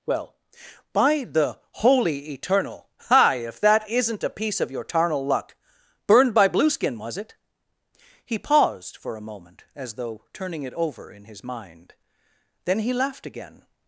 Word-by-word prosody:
"Well, - - -4 0.6
by 290 -1 +3
the 160 -7 0
Holy 170 - +2
Eternal, 190 +8 -2 0.2
Hi, - - +7
if 115 -2 -8
that 215 0 +4
isn't 230 -2 0
a - - 0
piece 215 -2 -3
of - - -2
your 135 - -6
tarnal 165 -5 0
luck. 135 -1 -2 0.5
Burned 245 +3 +7
by 205 -3 +7
Blueskin, 280 - +1
was 115 - -8
it?" 210 +2 -10 0.9
He 225 -3 -4
paused 290 - +2
for - - -8
a 110 - -12
moment, 100 -5 -14
as 130 -6 -8
though 115 -3 -8
turning 175 -6 -7
it 130 - -8
over 160 -8 -5
in 100 -1 -19
his 110 -2 -16
mind. 100 -9 -12 0.7
Then 185 +5 0
he 240 +4 -1
laughed 265 +2 -3
again. - - -13
165 Hz, 160 wpm, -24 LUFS, -, 0.9 s, Hi